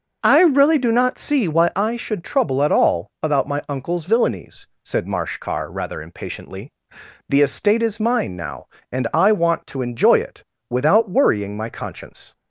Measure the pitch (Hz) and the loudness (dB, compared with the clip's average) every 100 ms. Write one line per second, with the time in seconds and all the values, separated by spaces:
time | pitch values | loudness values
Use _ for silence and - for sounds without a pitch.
0 | _ _ 220 285 359 269 294 320 247 233 | _ _ 2 4 6 4 4 2 2 2
1 | 254 - - 285 180 156 170 - 214 240 | 0 -2 -2 0 2 2 2 0 -4 -4
2 | - 196 - 269 170 135 147 208 175 87 | -4 -6 -2 -2 0 0 2 2 2 0
3 | - _ 151 143 143 143 - 139 147 175 | -6 _ 0 0 0 -4 -4 -6 -4 -4
4 | 156 233 196 98 - - - _ - 113 | 0 2 2 -2 -10 -18 -20 _ -4 -2
5 | 90 95 85 - - 78 80 92 90 82 | 0 -2 -2 -6 -4 -4 -4 -6 -6 -6
6 | 80 - 95 - 87 95 120 _ _ - | -10 -10 -8 -8 -10 -12 -12 _ _ -20
7 | - - - 139 139 - 208 220 226 - | -20 -20 -2 2 4 2 2 2 0 -2
8 | 220 247 123 90 78 69 - _ _ 127 | -2 0 -4 -6 -6 -8 -14 _ _ -4
9 | 127 156 196 196 165 165 - 135 123 120 | -2 2 2 2 0 0 -4 -6 -4 2
10 | 208 156 78 - _ _ _ 123 143 208 | 4 4 0 -12 _ _ _ 0 4 2
11 | 220 202 254 104 101 104 117 - 104 - | 2 2 2 2 -2 -4 -6 -6 -8 -8
12 | - - - _ _ | -16 -16 -20 _ _